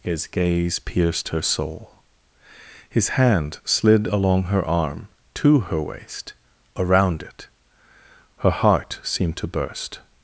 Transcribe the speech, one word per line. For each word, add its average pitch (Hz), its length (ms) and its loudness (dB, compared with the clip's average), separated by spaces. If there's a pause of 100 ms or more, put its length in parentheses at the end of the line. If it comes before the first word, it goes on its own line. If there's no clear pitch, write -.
His 85 240 -4
gaze 87 540 -2
pierced - 500 -2
her 78 140 -4
soul. 78 500 -6 (960)
His - 320 0
hand 92 440 2
slid 107 420 4
along 95 380 2
her 95 200 0
arm 82 440 -2 (260)
to 143 260 4
her 87 220 -4
waist, - 500 -12 (440)
around 92 460 2
it. - 260 -18 (920)
Her 90 140 2
heart - 500 0
seemed 85 340 -2
to - 120 -6
burst. - 520 -6 (240)